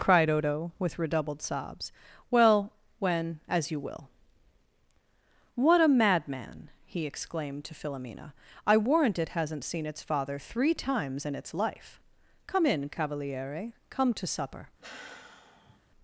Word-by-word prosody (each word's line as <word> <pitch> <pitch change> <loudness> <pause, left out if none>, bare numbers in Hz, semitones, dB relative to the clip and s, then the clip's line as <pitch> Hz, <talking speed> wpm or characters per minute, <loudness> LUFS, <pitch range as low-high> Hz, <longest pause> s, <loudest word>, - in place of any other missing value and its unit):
cried 170 -4 +7
Odo 155 +2 0
with 180 -4 -2
redoubled 155 -3 -2
sobs. - - -5 0.4
"Well, 220 -4 +6 0.2
when, 165 -5 -1
as 170 -2 0
you 155 -3 -3
will. 140 - -10 1.5
What 325 +7 +6
a 320 - +7
madman!" 170 - +2
he 165 -3 -5
exclaimed 145 -1 -6
to 160 - -10
Filomena. 135 -1 -9 0.3
"I 210 +1 +7
warrant 240 - +3
it 165 - -3
hasn't 155 -4 -3
seen 165 -3 -4
its 155 0 -7
father 140 -2 -2
three 255 - +1
times 150 - -3
in 145 -1 -3
its - - -9
life. 210 +7 -4 0.5
Come 380 -3 +2
in, 145 - +2
cavaliere; 145 - -5 0.2
come 260 -2 +2
to - - -6
supper." - - -5
160 Hz, 130 wpm, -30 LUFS, 145-215 Hz, 1.5 s, cried